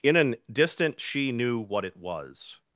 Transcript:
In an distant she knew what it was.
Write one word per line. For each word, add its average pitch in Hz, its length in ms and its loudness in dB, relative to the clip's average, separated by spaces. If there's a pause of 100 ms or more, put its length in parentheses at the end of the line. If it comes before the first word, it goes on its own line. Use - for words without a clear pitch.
In 147 120 4
an 139 220 4 (140)
distant 156 480 2
she 139 320 -4
knew 120 280 -2
what 101 260 -2
it 92 100 -10
was. 80 640 -10 (140)